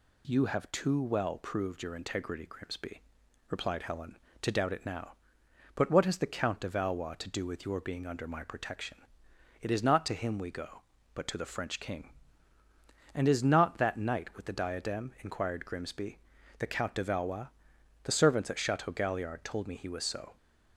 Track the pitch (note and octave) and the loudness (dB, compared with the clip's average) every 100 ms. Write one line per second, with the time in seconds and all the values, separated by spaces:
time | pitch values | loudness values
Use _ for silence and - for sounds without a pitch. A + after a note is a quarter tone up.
0 | _ _ - B2+ B2 G#2 - - C#3 C#3+ | _ _ 2 2 4 0 -4 -2 2 2
1 | B2 A2 F#2 D#2+ - G#2+ F#2+ F2 F2+ E2+ | 2 2 2 -2 -2 0 0 -2 -6 -6
2 | F2 G2 F#2 E2 D#2 - - - - - | -2 -4 -2 -8 -8 -14 -12 -10 -10 -12
3 | - _ _ _ _ - - E2+ - E2 | -20 _ _ _ _ -4 -2 -2 -4 -6
4 | E2 - - - - G#2 F#2 F#2+ G2+ F2 | -8 -14 -20 -4 0 2 0 -2 -6 -8
5 | - - _ _ _ - - - C#3 E3 | -10 -16 _ _ _ -20 -18 0 6 6
6 | F#3+ F3+ D#3 - A#2+ G2 G2 G2 F#2+ F2+ | 6 0 -2 0 0 0 -2 0 0 0
7 | E2 D#2+ F#2 G2+ F2+ F2 G2 F#2+ F#2 F2+ | -4 -8 -6 -4 -4 -4 -4 -4 -4 -6
8 | F2+ E2+ E2 D#2+ D#2 E2+ - F#2 - - | -6 -8 -8 -8 -10 -10 -8 -8 -10 -12
9 | - - - - - - A2+ A2+ B2 D#3 | -20 -20 -20 -20 -20 -10 -2 2 6 4
10 | - A#2+ A#2 G#2 F2+ E2+ E2 - _ _ | 2 -2 -2 -2 -4 -6 -10 -14 _ _
11 | _ - - F2 E2 - E2+ - - E2+ | _ -8 -6 -6 -6 -6 -6 -6 -8 -10
12 | C#2 - - - _ _ _ _ - - | -10 -20 -20 -20 _ _ _ _ -20 -20
13 | - D3 C#3 C3 C3 D#3 E3+ - A#2 A2 | -8 2 6 6 8 8 8 4 2 2
14 | G#2+ A#2 E2+ - - G#2 F#2 F2+ G#2+ G#2 | 0 0 -4 -10 -6 -2 -2 -2 -2 -4
15 | B2+ - G2 - F#2+ F2 - F2 F2+ - | -6 -10 -12 -2 -2 -2 -6 -6 -6 -6
16 | G2+ - - - - - A#2 - A2+ - | -8 -8 -20 -20 -20 -6 -4 0 0 0
17 | F#2+ F#2+ F2+ F#2+ B2 - - - - - | 0 0 0 -4 -8 -16 -20 -20 -20 -10
18 | - - D#3 B2 - - - G2+ - F2+ | -2 6 8 6 0 -2 0 0 -2 0
19 | G2 F#2 E2+ E2 - A2 G2 - F#2 E2+ | 0 0 -2 -6 -4 -4 -4 -6 -6 -4
20 | - - - - _ _ _ | -4 -4 -12 -18 _ _ _